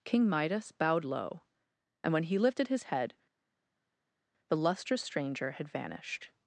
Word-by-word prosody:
King 240 -2 +5
Midas 200 +4 +1
bowed 160 0 +2
low; 135 0 -4 0.6
and - - +2
when 160 0 +4
he 195 +4 +1
lifted 255 +4 +4
his 260 -2 0
head, - - -2 1.4
the 160 - +5
lustrous 180 +10 +1
stranger 135 -1 -3
had 150 +1 -8
vanished. - - -7
165 Hz, 140 wpm, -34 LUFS, 155-230 Hz, 1.4 s, King